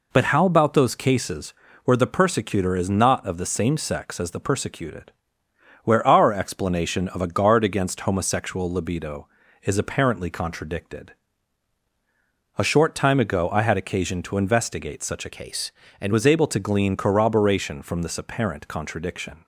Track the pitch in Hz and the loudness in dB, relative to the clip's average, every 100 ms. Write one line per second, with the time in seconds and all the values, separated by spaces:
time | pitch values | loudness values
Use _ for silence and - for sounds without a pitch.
0 | _ 131 - 143 190 165 151 156 127 - | _ 2 4 2 4 4 4 4 2 0
1 | 139 127 - 78 - _ _ - - 123 | 0 0 -2 -8 -10 _ _ -6 2 2
2 | 107 - 185 - - 104 92 92 90 98 | 2 2 0 0 -2 0 2 0 0 4
3 | 123 127 104 85 87 - 110 151 - 80 | 4 4 -2 -6 -6 0 0 0 -2 -6
4 | - - 87 - - 139 - - 78 - | -6 -8 -8 -6 -2 -2 -4 -10 -12 -12
5 | - _ _ _ _ _ _ - - 110 | -20 _ _ _ _ _ _ -8 2 4
6 | 135 170 147 98 - - 95 87 82 - | 6 6 6 2 -6 -4 -2 0 -2 -2
7 | 90 87 87 85 101 113 107 98 92 - | -4 -4 -4 2 4 4 2 -2 -4 -4
8 | - 95 - 90 - 95 90 90 82 85 | -2 -2 -2 -4 -6 -6 -4 -4 -4 -6
9 | 76 73 - _ _ _ - 98 - - | -6 -10 -14 _ _ _ -2 -2 -2 0
10 | 135 98 90 - 85 - 78 82 _ 71 | 0 0 -6 -6 -8 -6 -8 -8 _ -16
11 | - - _ _ _ _ _ _ _ _ | -16 -20 _ _ _ _ _ _ _ _
12 | _ _ _ _ _ - 101 147 156 - | _ _ _ _ _ -4 2 4 2 2
13 | 139 139 104 92 87 101 110 98 - 98 | 2 2 0 0 0 0 2 0 -2 -4
14 | 85 90 - 98 95 117 - 82 78 67 | -2 -6 -4 -2 0 0 -2 -8 -10 -10
15 | - - - - 64 - - _ - _ | -10 -8 -10 -14 -12 -10 -10 _ -20 _
16 | 101 110 131 160 151 113 98 101 98 95 | 0 2 4 4 2 -2 0 2 2 0
17 | 104 101 110 107 104 98 - 71 - 85 | 2 2 4 4 4 2 -2 -10 -6 -6
18 | 82 - - - 107 73 - 82 78 82 | -4 -8 -8 -4 -4 -4 -10 -10 -8 -8
19 | 87 - - - | -8 -8 -14 -14